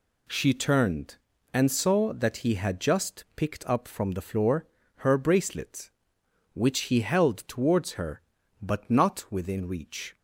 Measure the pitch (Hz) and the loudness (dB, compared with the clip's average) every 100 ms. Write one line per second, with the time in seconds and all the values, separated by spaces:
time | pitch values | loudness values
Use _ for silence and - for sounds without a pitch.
0 | _ _ _ - 143 127 - 139 113 76 | _ _ _ 0 0 0 2 2 2 0
1 | 71 - _ _ _ 127 135 - 185 202 | -8 -18 _ _ _ 2 2 2 2 2
2 | 220 - 113 - 120 104 98 95 - 185 | 0 0 -2 0 -2 0 -2 0 2 2
3 | - - - - 151 - - 123 - - | 0 -10 -20 -6 -6 -4 -4 -4 -4 -4
4 | 101 92 - 113 107 151 - _ _ _ | -2 -2 -2 0 2 0 -4 _ _ _
5 | 135 139 139 190 - - - - - _ | 2 2 4 2 2 -8 -12 -16 -18 _
6 | _ _ _ _ _ 82 123 131 - 123 | _ _ _ _ _ 0 0 0 0 0
7 | 107 175 160 107 - - 135 175 - - | 2 2 2 0 -12 -2 2 2 0 -6
8 | 82 73 _ _ _ _ 95 104 - 117 | -6 -8 _ _ _ _ -4 -4 2 4
9 | 190 - - 98 87 95 90 90 76 - | 4 0 -6 -6 -4 -6 -4 -8 -8 -12
10 | - _ | -12 _